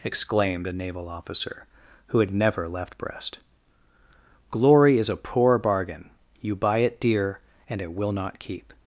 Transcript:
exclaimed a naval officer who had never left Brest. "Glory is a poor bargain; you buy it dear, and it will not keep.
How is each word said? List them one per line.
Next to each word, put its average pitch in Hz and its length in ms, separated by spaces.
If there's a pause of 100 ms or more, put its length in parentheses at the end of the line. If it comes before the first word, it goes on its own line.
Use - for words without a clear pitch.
exclaimed 98 640
a 92 60
naval 90 340
officer - 580 (420)
who 120 120
had 101 120
never 101 360
left 90 300
Brest. - 420 (1080)
"Glory 143 480
is 110 120
a 101 60
poor 123 420
bargain; 95 520 (320)
you 104 140
buy 104 240
it 117 200
dear, 101 400 (280)
and 101 140
it 85 120
will 104 180
not 98 280
keep. - 340 (140)